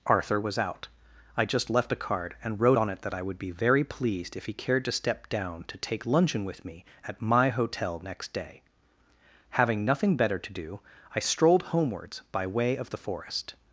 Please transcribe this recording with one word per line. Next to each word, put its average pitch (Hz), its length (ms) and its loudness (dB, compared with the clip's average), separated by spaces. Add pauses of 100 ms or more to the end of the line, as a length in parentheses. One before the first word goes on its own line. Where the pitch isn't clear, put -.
Arthur 104 340 2
was 104 180 -4
out; 101 300 -4 (500)
I 113 80 4
just 120 240 -2
left 117 220 2
a 127 40 0
card 90 480 -6
and 110 160 -6
wrote 123 200 6
on 110 120 2
it 95 140 -8
that 98 100 -6
I 92 100 -6
would 95 160 -6
be 92 120 -6
very 123 340 2
pleased 101 520 -4
if 92 100 -10
he 110 60 -8
cared 127 320 -2
to 131 60 -2
step - 380 -4
down 90 360 -4
to - 120 -14
take - 300 -6
luncheon 135 380 4
with - 200 -10
me 87 200 -14 (220)
at - 140 -10
my 120 280 4
hotel 110 540 -2
next - 300 -10
day. - 300 -8 (880)
Having 113 340 2
nothing 147 320 2
better 104 220 2
to - 140 -10
do, 90 280 0 (340)
I 113 40 2
strolled 170 440 4
homewards 113 680 -2
by 95 160 -2
way 120 300 2
of 123 140 -8
the - 60 -6
forest. - 580 -6 (180)